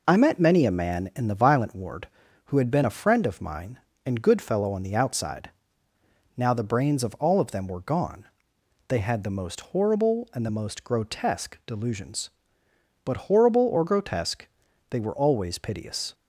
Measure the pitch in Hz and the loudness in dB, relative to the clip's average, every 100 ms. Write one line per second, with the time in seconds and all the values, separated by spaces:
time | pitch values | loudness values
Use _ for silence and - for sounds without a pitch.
0 | - 185 294 320 165 180 120 90 87 87 | 4 6 4 4 4 6 4 2 -2 -4
1 | 92 - 113 101 123 147 107 95 90 - | -6 -4 -4 4 4 6 0 -6 -10 -10
2 | - _ _ _ _ 139 123 143 143 - | -14 _ _ _ _ 0 2 2 0 0
3 | 202 233 147 - 85 78 95 127 _ _ | 2 2 0 -4 -10 -10 -12 -16 _ _
4 | 131 117 117 226 - 107 101 95 95 107 | -4 0 4 2 2 0 0 -4 -2 0
5 | 131 - 80 - - _ _ _ _ _ | 0 -2 -6 -8 -14 _ _ _ _ _
6 | _ _ _ - 123 120 104 120 143 143 | _ _ _ -2 0 0 0 0 2 0
7 | 123 - 151 190 139 101 95 90 - 170 | -2 -2 0 2 0 -4 -6 -10 -4 -4
8 | 151 - - _ _ _ _ _ _ 127 | -4 -8 -20 _ _ _ _ _ _ -2
9 | 101 117 98 98 90 - - 180 202 214 | 0 -2 -2 -6 -6 -10 -6 -2 0 2
10 | 226 226 240 127 113 107 107 - - 120 | 0 0 -6 -6 -4 -4 -6 -10 -4 -2
11 | 107 - 240 - - - - 107 117 104 | -2 -4 -2 -2 -8 -14 -12 -6 -4 -6
12 | 67 - - _ _ _ _ _ _ _ | -8 -10 -12 _ _ _ _ _ _ _
13 | - 123 - 208 240 233 247 165 165 202 | -6 -6 2 4 6 4 2 0 2 -2
14 | 196 180 165 - - _ _ _ _ 127 | 0 -4 -4 -8 -16 _ _ _ _ -4
15 | 107 - 143 123 87 87 - 90 80 - | -4 0 2 2 -2 -6 -8 -8 -8 -10
16 | - - | -10 -12